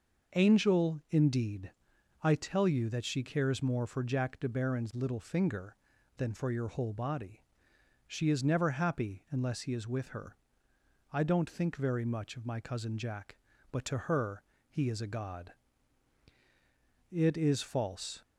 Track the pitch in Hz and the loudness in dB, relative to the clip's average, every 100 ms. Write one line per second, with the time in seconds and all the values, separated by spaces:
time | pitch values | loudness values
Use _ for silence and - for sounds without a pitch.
0 | _ _ _ 180 196 214 208 180 165 156 | _ _ _ 4 8 8 6 4 4 0
1 | _ 156 151 123 110 101 95 _ _ _ | _ 6 6 4 0 -4 -10 _ _ _
2 | _ _ 156 151 - 190 196 135 113 120 | _ _ 2 2 2 2 2 2 0 -2
3 | - 135 120 151 135 131 135 123 120 - | -4 -4 -2 0 0 0 0 0 -2 -4
4 | 123 131 127 - 131 123 131 127 113 120 | -2 0 -2 -4 -4 -2 0 0 -4 -4
5 | 127 120 - 165 185 101 95 _ _ _ | -4 -4 -4 0 0 -2 -10 _ _ _
6 | _ - 120 107 131 117 113 - 117 104 | _ -6 -4 -2 -2 -2 -4 -4 -4 -4
7 | 127 151 95 107 _ _ _ _ _ _ | -4 -4 -8 -16 _ _ _ _ _ _
8 | _ - 156 147 139 165 170 131 175 - | _ 0 2 4 2 2 2 2 -2 0
9 | 107 95 _ 131 127 117 - 120 110 131 | -4 -6 _ -2 -2 -4 -4 -6 -4 -6
10 | 127 110 98 _ _ _ _ _ _ _ | -6 -10 -12 _ _ _ _ _ _ _
11 | _ 143 156 175 156 - 170 - 135 123 | _ -2 2 2 2 -2 -2 0 -2 0
12 | 117 117 104 127 117 113 - 123 113 110 | -2 -4 -6 -8 -6 -8 -6 -6 -4 -4
13 | 117 104 - - _ _ _ 131 - 131 | -6 -8 -12 -20 _ _ _ -8 -4 -6
14 | - 160 107 101 _ _ _ - 127 110 | 0 0 0 -6 _ _ _ -2 -2 -2
15 | 113 113 101 90 90 - _ _ _ _ | -6 -6 -8 -10 -14 -20 _ _ _ _
16 | _ _ - _ _ _ _ _ _ _ | _ _ -20 _ _ _ _ _ _ _
17 | _ 175 160 160 151 139 - 135 104 95 | _ 2 2 4 2 2 0 -2 -2 -6
18 | - - _ | -12 -12 _